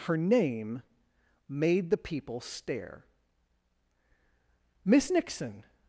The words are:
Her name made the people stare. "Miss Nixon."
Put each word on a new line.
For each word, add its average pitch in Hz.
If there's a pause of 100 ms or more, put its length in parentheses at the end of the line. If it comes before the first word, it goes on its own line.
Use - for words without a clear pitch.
Her 165
name 135 (640)
made 165
the -
people 127
stare. - (1800)
"Miss 262
Nixon." 139 (240)